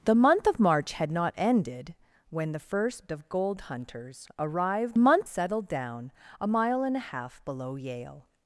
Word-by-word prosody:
The 220 - +6
month 305 - +7
of 415 - +3
March 160 -8 +4
had 155 -1 -3
not 170 0 -1
ended 170 - 0 0.4
when 160 -1 -4
the 155 - -6
first 205 - -3
of 155 0 -9
gold 190 +1 -2
hunters 125 0 -12
arrived 190 +10 0
month 285 - +7
settled 195 +3 -3
down 120 -2 -7 0.3
a 200 - -3
mile 230 +4 +2
and 265 0 -1
a - - -2
half 125 - -10
below 130 -2 -8
Yale. 130 0 -11
170 Hz, 170 wpm, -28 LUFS, 135-225 Hz, 0.4 s, month